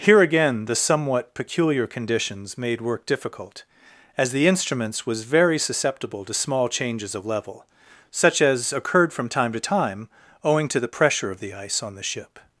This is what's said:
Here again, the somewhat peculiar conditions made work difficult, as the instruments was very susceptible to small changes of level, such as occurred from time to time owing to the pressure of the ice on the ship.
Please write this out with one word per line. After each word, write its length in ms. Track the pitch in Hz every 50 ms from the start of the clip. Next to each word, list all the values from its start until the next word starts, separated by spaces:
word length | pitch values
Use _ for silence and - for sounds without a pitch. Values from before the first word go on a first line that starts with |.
Here 200 | - 202 214 208
again, 440 | 185 151 165 160 156 143 123 107 110
the 100 | 110 120
somewhat 600 | - - - 160 151 151 139 127 123 - _ _
peculiar 500 | - 131 - - - 170 160 147 131 113
conditions 720 | 107 - 123 117 107 117 107 - - 104 98 101 95 -
made 240 | - 123 120 117 113
work 240 | 113 120 117 104 _
difficult, 600 | - 143 - - 113 - - 92 98 _ - - _ _ _ _ - - - _ _ _
as 140 | - 135 123
the 160 | 127 135 147
instruments 580 | 180 190 185 - - 147 123 113 110 110 - -
was 200 | 120 113 110 110
very 340 | 117 143 160 175 170 160 147
susceptible 680 | - - 123 - - 139 131 - - 107 - 101 98
to 80 | - 107
small 360 | - - 143 139 131 123 120
changes 440 | - - 131 120 117 110 104 98 90
of 100 | 101 92
level, 440 | 110 110 104 - 98 95 - - _ _ _ _ _ - - _ _
such 320 | - - - 170 165 -
as 320 | 156 139 135 120 123 - 139
occurred 400 | 135 - - - 185 175 160 -
from 160 | - 123 117
time 240 | - 143 123 117 113
to 60 | 113
time 500 | - - 196 196 156 107 95 101 113 _ _ _ _ _ _ _ -
owing 240 | 156 151 151 156 131
to 100 | - 135
the 80 | 120
pressure 420 | 120 - - 160 143 - - - 101
of 100 | 95 95
the 140 | 107 98 98
ice 300 | 98 101 101 - - -
on 100 | 104 98
the 80 | 98
ship. 380 | 95 - - 113 - _ _ - _ _ _ _